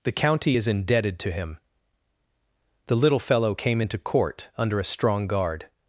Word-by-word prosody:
The - - -1
county 150 -3 +2
is 115 -1 +2
indebted 105 -2 +1
to 105 - -1
him. 80 -2 -8 1.3
The - - +1
little 140 +3 +4
fellow 115 -3 +1
came 115 +3 -1
into 110 -3 -2
Court - - -2
under 110 -3 -1
a - - -1
strong 105 0 +1
guard. 95 -5 -3
105 Hz, 165 wpm, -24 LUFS, 95-120 Hz, 1.3 s, little